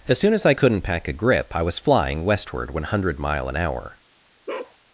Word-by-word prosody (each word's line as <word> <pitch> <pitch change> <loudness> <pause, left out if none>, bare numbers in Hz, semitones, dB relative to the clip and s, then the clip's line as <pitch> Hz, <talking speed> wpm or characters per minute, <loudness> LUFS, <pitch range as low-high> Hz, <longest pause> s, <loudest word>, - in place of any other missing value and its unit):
As 125 - +4
soon 205 +2 +4
as 215 -1 +3
I 145 - +7
couldn't 125 -9 +2
pack 85 -1 -5
a - - -4
grip - - 0
I - - -1
was - - +2
flying 70 +5 +1
westward 100 -10 -1
one 80 0 -6
hundred 95 +2 -3
mile 75 -2 -4
an 65 - -8
hour. 75 -7 -5
85 Hz, 205 wpm, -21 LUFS, 75-105 Hz, -, I